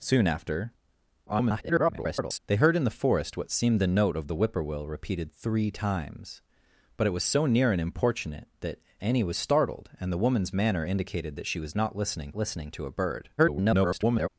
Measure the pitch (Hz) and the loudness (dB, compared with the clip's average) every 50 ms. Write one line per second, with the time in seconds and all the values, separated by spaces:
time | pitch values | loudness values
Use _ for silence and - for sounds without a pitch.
0 | - - 131 127 104 85 78 76 - - 78 82 104 117 _ _ _ _ _ _ | 0 4 4 4 4 4 2 0 -2 -4 -2 -2 -4 -6 _ _ _ _ _ _
1 | _ _ _ _ _ - 104 107 123 117 107 107 - - 165 165 135 - - - | _ _ _ _ _ -4 -2 0 2 2 0 -2 0 0 2 2 2 2 0 0
2 | - 82 - - 170 - - - _ - 104 101 139 165 165 175 147 107 - - | -4 -2 -2 -2 -4 -4 -6 -8 _ 0 2 4 4 4 4 4 0 0 -2 0
3 | - 135 107 80 73 - - - 78 - - - 120 120 113 101 98 90 92 101 | 2 2 2 2 0 -2 -6 -8 -6 -4 -4 0 2 2 4 4 4 4 4 4
4 | 107 95 71 80 76 - 82 78 107 107 - 90 80 73 76 73 73 73 76 73 | 2 2 0 -2 -4 -4 0 0 0 0 0 -4 -4 -2 -4 -6 -6 -8 -8 -8
5 | - - 98 85 82 78 _ _ - 117 110 110 107 104 - - 110 101 98 87 | -4 -4 -4 -4 -4 -8 _ _ -4 -2 0 0 0 -2 -2 -2 -2 -2 0 -2
6 | 73 - - - - - - - _ _ _ _ _ _ _ _ _ _ _ - | -4 -6 -12 -14 -16 -16 -18 -20 _ _ _ _ _ _ _ _ _ _ _ 0
7 | 107 104 87 90 - - - 143 160 143 113 120 131 120 101 87 82 87 - - | 0 2 2 0 -2 0 2 2 4 4 4 4 4 4 2 2 0 -2 -2 0
8 | - 120 117 - - 78 73 - - _ _ _ - 85 - _ _ _ _ _ | 0 0 0 0 -6 -8 -8 -10 -12 _ _ _ -6 -6 -6 _ _ _ _ _
9 | 92 107 127 - 104 87 87 - - - 143 156 143 87 - - - - - _ | -2 0 2 2 0 0 -2 -4 0 2 2 2 2 0 -4 -12 -14 -20 -10 _
10 | 92 92 90 87 104 127 131 110 92 - 98 95 107 110 98 85 80 85 95 98 | -4 -2 0 0 2 2 2 0 0 0 0 0 0 2 0 0 0 0 -2 -2
11 | 90 - - 87 76 78 73 78 82 - - 85 78 76 76 107 110 107 - 101 | -2 -2 -4 -4 -4 -4 -8 -8 -8 -6 -6 -6 -6 -4 -2 -2 -2 -2 -2 -4
12 | 104 - - 80 73 71 71 104 107 - - 85 76 76 - - 76 67 - - | -4 -4 -4 -8 -8 -8 -4 -4 -4 -4 -4 -8 -8 -8 -8 -8 -8 -6 -4 -2
13 | 95 87 64 - - - _ - 156 170 71 90 95 107 113 95 95 87 - - | -2 -2 -2 -6 -10 -12 _ 2 2 2 4 2 2 4 4 4 4 2 2 2
14 | - 117 120 113 - - _ | 2 2 2 2 0 -2 _